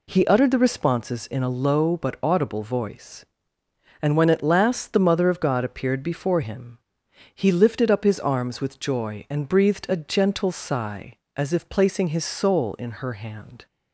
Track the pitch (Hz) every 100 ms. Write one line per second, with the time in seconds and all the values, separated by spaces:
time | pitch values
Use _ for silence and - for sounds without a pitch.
0 | - 185 - 208 269 247 247 - 147 123
1 | - 120 - 135 127 127 139 147 160 170
2 | 131 - 151 180 151 107 107 123 104 -
3 | - - _ _ _ _ _ _ _ _
4 | 151 151 165 160 147 175 220 247 - 214
5 | 185 165 180 175 151 123 123 - 127 131
6 | 151 165 190 175 113 110 120 117 _ _
7 | _ _ - - 196 175 220 - 226 202
8 | 208 190 - 131 123 117 135 - - 127
9 | 110 104 - 147 139 190 202 202 - 185
10 | 151 - 196 202 185 - - 131 107 101
11 | - - _ - 143 165 - - 190 -
12 | 180 160 - - 196 180 113 - 120 107
13 | 127 104 113 104 101 120 - _ _